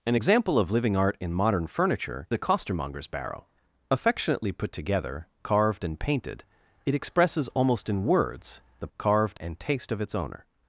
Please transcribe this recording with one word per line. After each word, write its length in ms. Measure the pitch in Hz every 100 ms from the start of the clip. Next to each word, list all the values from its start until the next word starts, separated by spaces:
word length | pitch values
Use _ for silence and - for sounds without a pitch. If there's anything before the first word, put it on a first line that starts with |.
An 120 | -
example 440 | 120 120 226 226 139
of 140 | 87
living 240 | 113 117
art 220 | 95 98 -
in 140 | 87
modern 340 | 87 107 95 82
furniture 640 | - 185 135 - 62 -
a 80 | 113
costermonger's 680 | - 190 - 87 71 69 -
barrow. 380 | 71 64 - _ _ _ _ _
Affectionately 600 | 127 233 240 - 139 104
put 220 | - 104
together, 540 | - 78 98 67 71 - _
carved 420 | - 104 107 104
and 140 | 85 80
painted, 440 | - 143 - 55 - _ _ _ -
it 80 |
expresses 540 | 135 - - 175 165 131
almost 380 | - 131 120 -
in 180 | 101
words 580 | 107 180 67 64 - - _ _
the 80 | 85 -
carved 420 | 107 107 107 -
and 220 | 87 80
taste 320 | - 135 -
of 80 | 104
its 140 | 104
owner. 320 | 101 71 50 _ _